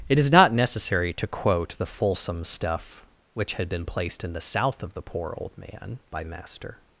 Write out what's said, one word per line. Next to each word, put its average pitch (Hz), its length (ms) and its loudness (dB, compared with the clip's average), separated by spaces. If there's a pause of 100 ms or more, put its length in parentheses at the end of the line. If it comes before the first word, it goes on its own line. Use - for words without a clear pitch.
It 139 100 6
is 143 120 4
not 165 220 10
necessary 101 600 2
to - 140 -4
quote 87 500 0
the 95 80 -2
fulsome 90 580 -2
stuff - 600 -6 (280)
which 107 200 -4
had 92 160 -4
been 85 160 -4
placed - 380 -4
in 85 100 -6
the 82 80 -6
south - 420 0
of 92 100 -10
the - 80 -10
poor 82 360 -6
old - 200 -10
man 110 420 -12 (100)
by 82 140 -6
master. - 580 -12 (200)